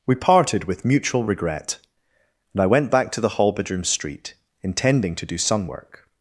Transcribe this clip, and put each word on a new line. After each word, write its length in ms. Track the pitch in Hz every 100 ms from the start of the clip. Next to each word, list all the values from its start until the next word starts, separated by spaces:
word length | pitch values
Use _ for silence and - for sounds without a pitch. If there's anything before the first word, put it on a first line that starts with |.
| -
We 80 |
parted 480 | 127 - 185 160 104
with 200 | 90 90
mutual 420 | 120 139 - 127
regret, 540 | 104 95 85 78 - - _ _ _ _ _ _ _
and 80 | 98
I 60 | 95
went 220 | 127 131
back 220 | 127 -
to 100 | -
the 140 | 110
Hallbedroom 500 | - 104 101 92 92
street, 500 | 87 - 78 - - - _ _
intending 520 | 95 90 127 139 95
to 100 | 85
do 120 | - 85
sun 300 | - 107
work. 420 | 87 - _ - _ _